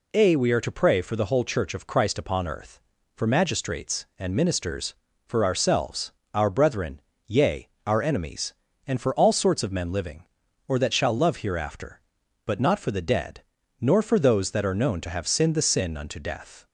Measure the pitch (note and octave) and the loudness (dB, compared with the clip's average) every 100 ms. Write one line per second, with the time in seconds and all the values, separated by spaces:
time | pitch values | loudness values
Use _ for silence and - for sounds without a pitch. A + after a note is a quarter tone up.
0 | _ G#3 G3+ D#3 A#2+ A#2+ - - F3+ G2+ | _ 4 6 6 4 2 0 2 4 4
1 | - A2 G2+ C3 A#2 - G2 F#2+ - C3+ | 0 -2 0 0 0 -2 -2 -6 -2 0
2 | G#2+ - - F#2+ E2+ A1+ - - _ _ | 0 -2 -2 -2 -2 -8 -12 -20 _ _
3 | _ - A2+ C#3 F3 G#2+ - D#2 - - | _ -4 0 2 2 -2 -4 -6 -6 -8
4 | - _ F#2 G2+ F3 - - C#2 - _ | -8 _ -2 0 0 0 -4 -6 -8 _
5 | _ _ _ A#2 G2 F2 - B2 C2+ - | _ _ _ 0 0 2 0 0 -2 -8
6 | - _ _ G#2 G#2 F#2+ D3+ A#2 D#2+ C#2+ | -10 _ _ 0 0 4 2 2 -6 -8
7 | _ _ _ G#2+ C3 C#2+ - _ - G#2+ | _ _ _ 2 2 0 -12 _ -2 0
8 | C#3 B2 D#2 - - _ _ _ - C3 | 0 -2 -4 -8 -10 _ _ _ -6 -4
9 | C3 C#3 G3 - F#3+ D#3+ G#2+ F#2 F2 G2 | -2 2 2 4 0 0 -2 -4 -2 -4
10 | E2+ D2 - _ _ _ - C3 B2 - | -4 -12 -20 _ _ _ -4 0 2 2
11 | C3 A2+ E3 - G#2 E2+ D2 - - - | 0 2 0 0 -4 -4 -6 -10 -16 -16
12 | _ _ _ _ - G2+ C3+ G3+ - G2 | _ _ _ _ -6 0 0 0 -2 -4
13 | E2+ G2+ A1 - _ _ _ _ A#2+ G3 | 0 -2 -2 -14 _ _ _ _ 2 2
14 | G#3 A3 C3+ G#2+ F#2+ G#2+ G2 F#2+ A#2+ F2 | 4 4 6 4 2 -2 0 0 0 -2
15 | E2 F2 - - D#3+ D#3 - C#3 F2+ D2+ | -4 -6 -4 0 2 2 0 0 -2 -6
16 | D2+ D2+ D#2 C#2+ - - _ | -8 -8 -8 -10 -12 -20 _